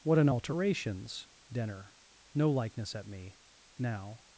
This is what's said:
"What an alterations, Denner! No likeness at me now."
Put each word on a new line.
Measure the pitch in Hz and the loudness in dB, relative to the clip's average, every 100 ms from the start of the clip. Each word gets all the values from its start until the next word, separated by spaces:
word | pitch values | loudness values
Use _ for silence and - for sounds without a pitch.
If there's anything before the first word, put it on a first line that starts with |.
"What | 156 160 | 6 6
an | 143 | 6
alterations, | 123 - 170 202 175 110 95 110 - - - - | 4 -2 -2 0 0 -2 -6 -8 -12 -14 -20 -8
Denner! | 120 110 98 101 - - - - | -4 -4 -6 -14 -20 -20 -20 -6
No | 143 151 | 2 4
likeness | 135 113 - 107 | 2 -2 -6 -8
at | 107 101 | -8 -10
me | 98 92 - _ - - - | -12 -14 -16 _ -20 -20 -4
now." | 123 104 98 117 _ | -4 -4 -8 -14 _